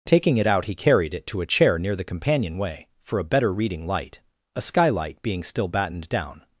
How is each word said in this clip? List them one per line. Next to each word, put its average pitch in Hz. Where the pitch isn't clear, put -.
Taking 165
it 107
out 98
he 101
carried 92
it 87
to 95
a 85
chair 101
near 95
the 90
companionway, 90
for -
a 87
better 113
reading 92
light: 87
a -
skylight 98
being 92
still 104
battened 87
down. 80